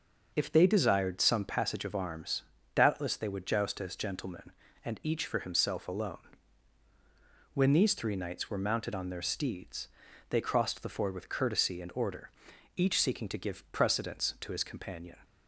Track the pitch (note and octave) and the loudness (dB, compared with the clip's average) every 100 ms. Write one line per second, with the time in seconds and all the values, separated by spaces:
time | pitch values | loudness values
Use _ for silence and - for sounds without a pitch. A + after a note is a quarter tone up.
0 | _ _ _ - - D#3+ F3 G3+ B2 G2 | _ _ _ -4 4 6 8 6 6 4
1 | F#2+ F2 - A2+ G2 - A2+ G#2 G2 G2 | 2 2 2 2 0 -2 -2 -2 -4 -2
2 | F2+ D#2+ D#2+ - - _ _ - C3+ - | -4 -6 -6 -8 -8 _ _ 4 4 4
3 | C#3+ - G#2+ G2 - G#2+ G#2 - F#2 - | -6 -2 -4 -4 0 0 0 -4 -6 -4
4 | G#2 F#2 G2 F2 - _ - _ A#2+ A2 | -6 -4 -8 -10 -14 _ -20 _ -8 -4
5 | D#3 D#3+ - G#2+ F#2+ F2 - F#2 - F#2+ | -4 -4 -2 -4 -2 -2 -2 -4 -4 -4
6 | G#2 E2+ - - _ _ _ _ _ _ | -4 -8 -16 -20 _ _ _ _ _ _
7 | _ _ _ _ _ C#3 C3+ D3 G#3 - | _ _ _ _ _ 4 6 6 4 2
8 | A2+ G2 F2 - - G2 G2+ A2+ A2+ G2+ | -2 -2 -4 -6 -6 -2 0 0 -2 -4
9 | F#2 F2+ - - C#3+ F2+ - - - - | -4 -4 -6 -2 -2 -2 -8 -14 -14 -18
10 | - - _ A#2+ - B2 A2+ - A2 - | -20 -20 _ -2 2 2 0 -4 -8 -2
11 | G2+ F#2 - - B2+ G#2+ - F2 F2 B2 | -2 -4 -6 -2 0 0 -2 -4 -6 -2
12 | A2 F2 - _ - - _ - F#3 - | -2 -4 -14 _ -20 -20 _ 0 2 2
13 | - - G#2 G2 G#2 F#2 - - A#2 - | 0 -2 -4 -4 -4 -6 -10 2 2 2
14 | F#2 - - - - F2+ - G2+ - E2+ | -4 -6 -6 -6 -6 -6 -6 -8 -8 -10
15 | E2+ - - _ | -12 -16 -20 _